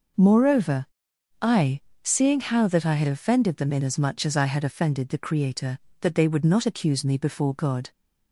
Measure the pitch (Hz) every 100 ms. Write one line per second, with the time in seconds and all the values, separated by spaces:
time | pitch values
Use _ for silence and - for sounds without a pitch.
0 | _ - 190 220 269 277 160 135 139 _
1 | _ _ _ _ 226 233 139 139 _ -
2 | - - 269 285 - 233 214 175 160 151
3 | 147 139 - 254 220 147 143 139 139 139
4 | 143 - 156 147 135 143 143 - 160 135
5 | 127 147 - 156 135 - 131 127 - _
6 | 180 160 160 156 160 202 233 - 160 135
7 | 135 135 151 - 143 135 147 127 127 _
8 | _ _ _